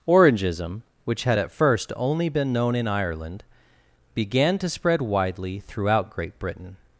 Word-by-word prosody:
Orangeism, 100 - +5 0.2
which 115 - -2
had 120 -4 +3
at 100 - -1
first 135 -10 +2
only 155 +7 0
been 140 -4 -1
known 120 0 +1
in 120 -1 -1
Ireland, 90 -3 -4 0.7
began 130 - +2
to 185 -2 -3
spread 170 -1 +1
widely 95 -3 -2
throughout 105 -1 0
Great - - -8
Britain. 90 +2 -9
115 Hz, 145 wpm, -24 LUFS, 95-140 Hz, 0.7 s, Orangeism